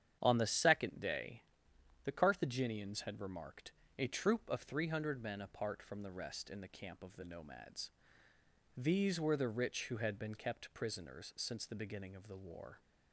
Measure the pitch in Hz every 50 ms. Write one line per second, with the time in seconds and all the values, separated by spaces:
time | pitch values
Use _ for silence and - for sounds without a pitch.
0 | _ _ _ _ - 123 120 117 113 - - - - 165 156 - - 107 - -
1 | 104 92 76 67 58 - - 113 _ _ _ _ _ - - - - - - -
2 | - 143 - - 180 196 196 - - 139 120 127 127 117 110 104 101 98 104 -
3 | - 110 104 107 101 95 92 85 76 71 - - - - - _ - - - -
4 | 131 127 - - - 196 233 220 - - - 123 - - 131 147 165 160 160 156
5 | 156 151 143 127 113 110 101 101 98 95 - - 107 104 98 - - - 101 104
6 | 101 98 90 92 82 69 - - - 67 95 104 95 - - - 101 92 82 -
7 | 95 92 98 - 90 87 82 85 80 71 64 60 53 - - - - - _ _
8 | - - - - - - - - _ - _ _ _ _ - 127 123 151 180 196
9 | 202 196 180 165 156 156 151 139 135 120 107 120 123 - - - - - 127 107
10 | 113 107 104 101 110 107 107 - - 123 117 - - - _ - 123 110 - 101
11 | 85 67 65 78 98 - - - - - 120 107 - - 113 101 107 101 107 101
12 | 98 92 98 95 95 104 98 95 95 87 82 - - - - - _ _ _ _
13 | _ _